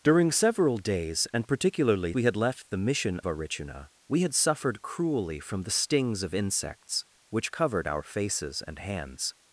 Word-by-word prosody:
During 165 +2 +7
several 190 - +4
days, 85 -5 0
and 115 -2 -1
particularly 140 - +2
we 125 - +1
had 120 -3 +3
left 125 +3 -1
the 105 - -3
Mission 105 -4 0
Arichuna, 75 -2 -6 0.2
we 150 +5 +2
had 180 -5 0
suffered 135 -7 +3
cruelly 105 - -3
from 95 +6 -6
the - - -7
stings 125 -9 +2
of 95 - -6
insects, 100 0 -1 0.3
which - - -2
covered - - 0
our 75 0 -2
faces 100 +6 -3
and 80 -1 -12
hands. 85 -8 -5
105 Hz, 165 wpm, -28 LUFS, 85-140 Hz, 0.3 s, During